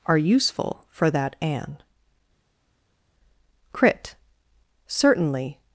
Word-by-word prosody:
are 165 -1 +4
useful 225 - +1
for 165 -2 +1
that 140 -2 -3
an? 150 -2 -5 2.0
Crit. - - +2 0.7
Certainly. 145 - +1
155 Hz, 75 wpm, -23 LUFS, 135-170 Hz, 2.0 s, are